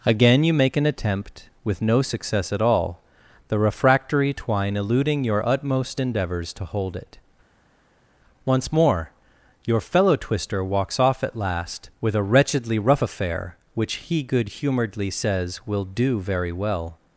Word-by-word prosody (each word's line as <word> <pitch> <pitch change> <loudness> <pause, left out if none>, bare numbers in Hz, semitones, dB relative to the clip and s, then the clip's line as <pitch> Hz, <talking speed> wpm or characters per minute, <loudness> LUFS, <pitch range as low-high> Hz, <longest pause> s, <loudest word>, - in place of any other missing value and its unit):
Again 120 +4 +6
you 165 - +4
make 135 -4 +3
an 145 0 +3
attempt 105 -8 -3 0.2
with 100 -5 -3
no 115 +4 +4
success 110 -6 -3
at 100 +1 -2
all, 110 -6 +1 0.5
the 105 - 0
refractory 135 +6 +3
twine 100 -5 -2
eluding 130 +8 +1
your 110 -1 0
utmost 135 0 -1
endeavors 90 -9 -3
to - - -9
hold 95 -1 -5
it. - - -13 1.3
Once 130 +1 +1
more! 145 - +3 0.5
Your 115 -2 +1
fellow 180 -2 +4
twister 100 -5 -3
walks 95 +3 -2
off 130 0 +3
at - - -4
last, 85 -5 -5
with 110 -1 -1
a 105 - +2
wretchedly 115 0 +3
rough 140 +7 +4
affair, 90 -1 -4 0.2
which 110 -1 -2
he 165 -2 -3
good 125 -5 -1
humoredly 115 -9 -2
says 95 -2 -2
"will 100 -1 -2
do 120 +5 -1
very 90 -2 -3
well." 85 -3 -4
110 Hz, 150 wpm, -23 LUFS, 100-130 Hz, 1.3 s, Again